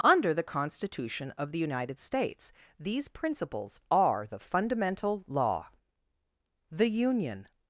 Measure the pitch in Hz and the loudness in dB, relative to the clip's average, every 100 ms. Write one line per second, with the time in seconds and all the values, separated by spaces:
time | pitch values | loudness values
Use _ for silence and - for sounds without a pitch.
0 | 254 359 196 156 165 151 147 - 196 - | 8 6 6 2 0 -2 -2 -4 -6 -6
1 | 113 - 135 - 147 165 160 127 123 135 | -6 -6 -8 -6 -6 -2 -2 -2 -4 -4
2 | - 262 190 - - - - _ 165 247 | -2 0 0 -2 -8 -8 -20 _ -4 -2
3 | 285 - 320 302 156 107 101 - _ 180 | -4 -4 -2 -2 -2 -4 -6 -8 _ 4
4 | 175 104 107 98 - 185 220 226 190 190 | 6 2 -4 -10 -2 -2 -2 -2 -2 0
5 | 208 208 185 139 120 87 - _ _ _ | -2 -2 -2 0 2 0 -4 _ _ _
6 | _ _ _ _ _ _ _ 160 233 220 | _ _ _ _ _ _ _ 0 0 2
7 | 254 247 147 98 95 _ | 2 2 -2 -6 -14 _